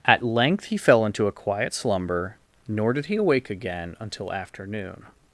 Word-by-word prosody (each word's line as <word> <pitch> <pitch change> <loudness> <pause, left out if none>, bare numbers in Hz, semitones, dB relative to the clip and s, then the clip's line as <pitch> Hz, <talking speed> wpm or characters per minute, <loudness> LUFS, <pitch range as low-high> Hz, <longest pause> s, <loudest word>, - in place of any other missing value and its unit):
At - - +7
length 120 - +2
he 220 - -2
fell 115 - +7
into 105 0 0
a - - -1
quiet 100 +1 -3
slumber, 90 0 -2 0.3
nor 110 +2 0
did 145 +3 -3
he 210 - -1
awake 140 - +2
again 90 -3 -7
until 110 -2 -8
afternoon. 95 0 -9
105 Hz, 170 wpm, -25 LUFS, 95-120 Hz, 0.3 s, At